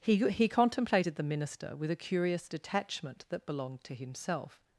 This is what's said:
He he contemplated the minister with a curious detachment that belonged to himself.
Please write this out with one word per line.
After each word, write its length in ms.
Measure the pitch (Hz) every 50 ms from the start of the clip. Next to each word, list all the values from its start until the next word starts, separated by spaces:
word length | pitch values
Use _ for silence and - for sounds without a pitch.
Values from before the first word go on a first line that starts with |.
| -
He 280 | - 214 190 240 -
he 160 | 190 - 226
contemplated 680 | 208 - - 240 240 - - 240 - - 190 175 170 151
the 80 | - 156
minister 520 | 147 151 151 147 139 - _ - - -
with 160 | 143 156 156
a 40 | 170
curious 540 | - - - 190 175 175 180 175 170 -
detachment 760 | - - 151 - - - 202 196 - - - - 135 127 - -
that 180 | _ 175 - _
belonged 380 | - 147 139 131 131 131 123 -
to 120 | - 135
himself. 640 | 117 131 127 131 - - - 175 143 127 - - _ _ _ _